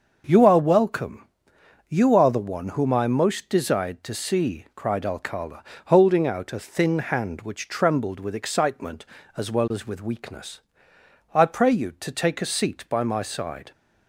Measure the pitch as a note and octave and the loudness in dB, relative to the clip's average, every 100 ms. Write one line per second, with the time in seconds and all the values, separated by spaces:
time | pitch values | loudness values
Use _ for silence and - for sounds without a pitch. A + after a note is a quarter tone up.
0 | _ _ - F#3 A#3 F3 D3+ F#3+ A3+ - | _ _ 4 8 8 6 6 4 2 -4
1 | F#2 - _ _ _ _ _ _ _ D#3 | -10 -12 _ _ _ _ _ _ _ 0
2 | C4 G#3+ C#3 A#2+ G2 F2+ F#2 D3 C3+ B2 | 4 6 6 4 -4 -6 -6 -2 0 2
3 | A#2+ B2+ F#3 - _ F#3 C#3 A2 F2+ F2+ | 0 2 0 -2 _ -2 0 -2 -2 -8
4 | - A2 - F#3 D3 D#2 - - A#2+ G2 | -12 -10 -4 -2 -2 -6 -14 -8 -4 -2
5 | G2 F2 - F#2 E2+ - - - - F3+ | -4 -6 -8 -8 -10 -14 -20 -20 4 6
6 | F#3+ F3+ D3+ F#2 F2+ G#2+ - - E3 E3 | 6 2 0 -4 -8 -12 -8 -2 -2 -2
7 | - C3+ G#2 D#2+ A2 G#2 - - E3+ D3+ | -2 -4 -4 -8 -12 -12 -12 0 0 0
8 | G#2 F#2+ G2+ G#2+ - - D3+ - E2+ D#2+ | -4 -8 -8 -8 -4 -2 -2 -2 -12 -12
9 | - - - - G#2 A2+ A#2 A2 - G2 | -18 -20 -14 -10 -4 -2 -2 -4 -8 -10
10 | G#2 A#2 - - - - _ _ _ _ | -8 -8 -10 -16 -16 -20 _ _ _ _
11 | _ _ _ D#3 E3 - B3 A3+ F#2+ - | _ _ _ 2 2 4 2 2 -4 -8
12 | - - E3+ - - - G#3 - - A#2 | -12 -2 -2 -2 -6 -4 -4 -6 -6 -4
13 | A#2 G#2+ G2+ - F2 C#2 - _ _ _ | -2 -4 -6 -8 -10 -10 -18 _ _ _